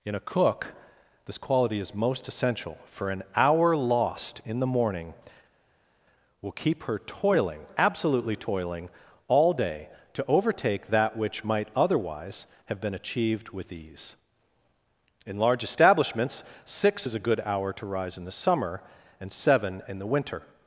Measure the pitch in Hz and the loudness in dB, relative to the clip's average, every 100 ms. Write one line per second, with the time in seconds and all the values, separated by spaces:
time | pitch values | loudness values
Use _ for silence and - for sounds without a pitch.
0 | 107 101 - 180 151 - - - - _ | -4 -6 -2 2 2 2 -10 -12 -20 _
1 | _ _ - - - 131 120 104 95 101 | _ _ -14 -12 0 2 2 0 -4 -2
2 | 117 131 - - 127 113 85 78 - - | -2 -2 -8 -2 -2 -2 -8 -14 -18 -6
3 | 98 95 - - 135 160 170 160 123 120 | -4 -4 -2 4 6 6 4 2 2 2
4 | 101 85 - - 117 117 131 123 113 90 | 2 -2 -12 -12 -6 -2 0 2 0 -2
5 | 82 - - - _ _ _ _ _ _ | -8 -14 -20 -20 _ _ _ _ _ _
6 | _ _ _ _ 101 - 156 160 - 107 | _ _ _ _ -12 -2 -2 -2 -4 -6
7 | - - 196 185 92 76 - - 185 190 | -6 -2 2 2 2 -4 -6 2 2 2
8 | 160 127 110 107 - 98 87 85 90 - | 2 2 0 -4 -2 -2 -2 -6 -10 -18
9 | - _ - 131 170 147 92 76 80 - | -20 _ 2 4 4 2 -2 -4 -12 -20
10 | _ - - 156 226 - 120 101 - 107 | _ -6 2 2 2 0 -2 -2 2 2
11 | 110 113 107 - 107 107 104 127 175 160 | 2 0 -4 -4 -2 -2 0 0 2 2
12 | 87 76 87 - - _ - 98 104 95 | 0 -8 -10 -14 -18 _ -10 -6 -4 -6
13 | - 127 113 110 110 95 87 85 78 73 | -6 -2 0 0 -6 -12 -10 -12 -14 -16
14 | - - _ _ _ _ _ _ _ _ | -16 -18 _ _ _ _ _ _ _ _
15 | _ _ - 101 113 123 107 - 170 180 | _ _ -10 0 2 2 -2 6 8 8
16 | 139 113 123 - - - - - 202 202 | 2 0 -4 -4 -14 -20 -14 2 2 2
17 | 131 110 113 110 104 101 98 - 101 95 | -6 -4 0 0 0 -2 -2 -6 -6 -4
18 | 92 92 87 - - 175 90 90 - - | -4 -8 -10 -2 0 2 0 -6 -14 -20
19 | - _ 95 - 147 131 101 92 - 98 | -20 _ -12 0 4 4 2 -8 -10 -8
20 | 101 143 135 82 - _ | -2 -2 -2 -10 -12 _